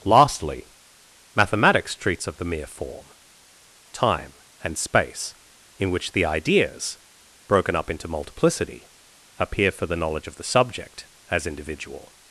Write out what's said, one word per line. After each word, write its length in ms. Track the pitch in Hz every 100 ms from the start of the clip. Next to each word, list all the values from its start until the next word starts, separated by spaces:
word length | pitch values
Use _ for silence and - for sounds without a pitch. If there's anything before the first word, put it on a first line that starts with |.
Lastly, 640 | 98 117 143 - 78 64 - - - - - - -
mathematics 600 | - 101 104 160 107 -
treats 300 | - 104 85
of 120 | - 82
the 80 |
mere 200 | 87 80
form, 440 | 73 - 65 58 - - - - - - - - -
time 400 | - 120 78 65 - - -
and 120 | 87
space, 600 | 78 - 113 69 - - - - - - -
in 140 | 98
which 220 | 90 -
the 120 | 104
Ideas, 720 | 82 80 139 190 98 - - - - - - - -
broken 280 | 98 90
up 140 | 85 78
into 180 | 80 85
multiplicity, 840 | 78 73 - 165 - - 60 - - - - - -
appear 340 | 92 - 95
for 140 | -
the 100 | 85
knowledge 320 | 85 80 78 80
of 100 | -
the 60 |
subject 640 | - 123 120 - - - - - -
as 160 | 87
individual. 680 | 80 73 76 73 - 67 - - -